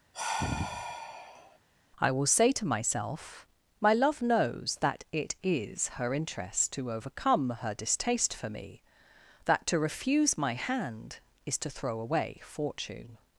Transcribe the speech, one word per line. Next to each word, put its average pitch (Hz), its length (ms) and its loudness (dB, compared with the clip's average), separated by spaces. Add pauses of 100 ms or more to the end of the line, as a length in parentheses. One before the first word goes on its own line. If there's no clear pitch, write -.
(2000)
I 135 100 6
will 135 160 2
say 233 260 6
to 220 120 -2
myself,' 113 840 -2 (340)
My 214 120 8
love 269 280 4
knows 220 600 2
that - 320 0
'it - 300 -2
is 139 520 0
her 123 180 0
interest - 600 -2
to 127 180 -2
overcome 131 600 2 (100)
her 110 120 -2
distaste - 600 0
for - 140 -6
me, 107 320 -10 (640)
that - 220 4
to 170 120 2
refuse 277 580 2
my 131 180 0
hand 123 640 -4 (260)
is - 140 -4
to 143 120 -4
throw 113 300 -4
away 117 420 -2
fortune. 117 760 -6 (200)